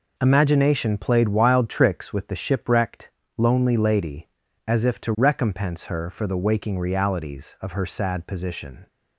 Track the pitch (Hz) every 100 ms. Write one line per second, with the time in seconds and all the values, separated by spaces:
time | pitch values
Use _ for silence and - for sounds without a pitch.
0 | _ _ 127 139 147 143 143 143 113 104
1 | - 120 110 104 120 127 120 - 117 90
2 | - 104 - - - 131 - 120 117 -
3 | - _ _ - 117 127 123 117 107 107
4 | 85 71 - _ _ _ - 117 120 -
5 | - 110 135 143 117 90 95 85 - 85
6 | 87 - 104 92 92 110 107 95 90 95
7 | 98 90 76 69 - - 98 90 92 -
8 | 98 90 - 90 90 85 69 71 95 _
9 | _